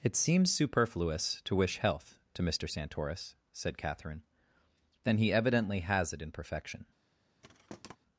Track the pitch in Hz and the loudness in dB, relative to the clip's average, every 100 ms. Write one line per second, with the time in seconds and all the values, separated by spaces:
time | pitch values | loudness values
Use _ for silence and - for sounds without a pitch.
0 | 127 - - 180 180 - 151 - 117 90 | 0 0 4 4 4 4 2 2 2 2
1 | 85 78 - - - 95 92 - 104 73 | 0 0 -4 -6 0 2 2 4 0 0
2 | - - _ - 87 - 85 - 73 - | -8 -20 _ -2 -2 0 -4 -6 -6 -4
3 | 73 80 - _ _ - 87 - 78 73 | -4 -6 -12 _ _ -8 -6 -4 -6 -6
4 | 80 78 _ _ _ _ _ _ _ _ | -8 -12 _ _ _ _ _ _ _ _
5 | - 107 110 104 117 120 101 101 85 98 | 0 2 4 4 4 2 0 -2 0 0
6 | 85 76 78 - 76 78 - - - _ | 0 -6 -10 -10 -6 -8 -8 -16 -16 _
7 | _ _ _ _ - - _ - - - | _ _ _ _ -20 -20 _ -18 -18 -20
8 | _ | _